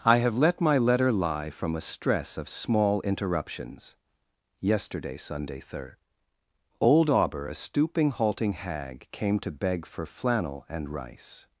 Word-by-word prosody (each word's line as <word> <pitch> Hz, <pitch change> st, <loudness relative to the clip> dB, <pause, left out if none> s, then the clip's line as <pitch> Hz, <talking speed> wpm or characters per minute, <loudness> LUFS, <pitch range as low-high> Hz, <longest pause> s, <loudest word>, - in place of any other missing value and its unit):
I 115 Hz, +1 st, +8 dB
have 120 Hz, -1 st, +2 dB
let 160 Hz, +8 st, +4 dB
my 150 Hz, -5 st, +5 dB
letter 125 Hz, +1 st, +4 dB
lie 80 Hz, -7 st, -1 dB
from 80 Hz, +2 st, -4 dB
a 80 Hz, -, -4 dB
stress -, -, -1 dB
of -, -, -8 dB
small 105 Hz, -3 st, +2 dB
interruptions. 100 Hz, -3 st, -4 dB, 0.6 s
Yesterday, 105 Hz, 0 st, -1 dB
Sunday 75 Hz, -2 st, -7 dB
third, -, -, -11 dB, 0.8 s
old 155 Hz, 0 st, +6 dB
Auber, 75 Hz, -, +2 dB
a 75 Hz, -, -7 dB
stooping, 150 Hz, -, +1 dB
halting 110 Hz, -4 st, 0 dB
hag, 75 Hz, -8 st, -8 dB
came 105 Hz, -1 st, 0 dB
to -, -, -5 dB
beg 85 Hz, +3 st, -2 dB
for -, -, -8 dB
flannel 85 Hz, -, -2 dB
and 80 Hz, -2 st, -6 dB
rice. 70 Hz, -5 st, -10 dB
100 Hz, 145 wpm, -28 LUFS, 75-120 Hz, 0.8 s, I